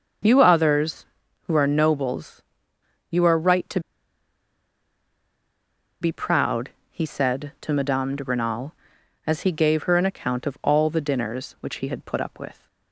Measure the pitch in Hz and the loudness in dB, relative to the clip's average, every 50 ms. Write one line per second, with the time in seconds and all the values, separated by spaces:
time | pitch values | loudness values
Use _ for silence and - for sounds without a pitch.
0 | _ _ _ _ - 208 247 269 247 170 175 156 160 151 147 147 151 160 - - | _ _ _ _ 2 4 6 8 8 6 6 6 4 2 2 2 0 -2 -6 -12
1 | - _ _ _ _ _ _ _ _ - 160 156 143 143 147 151 156 156 156 139 | -20 _ _ _ _ _ _ _ _ 0 0 2 2 2 2 2 2 2 2 0
2 | 139 123 131 - 156 - - _ _ _ _ _ _ _ _ _ _ _ _ _ | -2 -4 -4 -6 -10 -14 -20 _ _ _ _ _ _ _ _ _ _ _ _ _
3 | _ _ - 175 175 170 165 160 160 180 180 180 - _ - 175 - _ _ _ | _ _ -2 2 4 4 2 4 2 2 2 2 -2 _ -6 -6 -6 _ _ _
4 | _ _ _ _ _ _ _ _ _ _ _ _ _ _ _ _ _ _ _ _ | _ _ _ _ _ _ _ _ _ _ _ _ _ _ _ _ _ _ _ _
5 | _ _ _ _ _ _ _ _ _ _ _ _ _ _ _ _ _ _ _ _ | _ _ _ _ _ _ _ _ _ _ _ _ _ _ _ _ _ _ _ _
6 | 165 170 160 - - - 175 147 135 120 120 117 127 - _ _ _ _ _ - | -4 -4 -4 -4 -2 0 0 2 2 0 -2 -4 -6 -8 _ _ _ _ _ -6
7 | 165 - - - 139 127 127 139 147 147 - _ - - 147 143 135 135 135 135 | -6 -6 -2 0 0 0 0 -2 -6 -12 -14 _ -6 -2 -2 -2 0 0 -2 -2
8 | 131 135 139 135 135 127 127 120 117 117 110 117 131 156 _ _ _ _ _ _ | -2 -4 -4 -6 -4 -4 -2 -2 -2 -2 -4 -4 -8 -10 _ _ _ _ _ _
9 | _ _ _ _ _ - 160 - - 190 160 151 156 151 156 151 - - 175 175 | _ _ _ _ _ -4 -4 0 -2 -2 0 2 2 2 2 0 0 0 0 2
10 | 185 190 - - - 127 123 123 - 143 - - - 143 147 151 156 156 156 165 | 2 -2 -4 -4 -6 -4 -4 -2 -4 -6 -8 -2 -2 2 2 2 2 2 -2 -2
11 | 147 147 139 127 117 110 117 131 127 - - _ - 139 - - - 135 135 131 | -2 -2 -2 -2 -2 -4 -6 -8 -10 -12 -16 _ -10 -10 -8 -6 -6 -6 -6 -8
12 | _ - - 123 - - _ - - - - _ _ _ _ _ _ _ | _ -6 -6 -4 -6 -6 _ -12 -14 -14 -14 _ _ _ _ _ _ _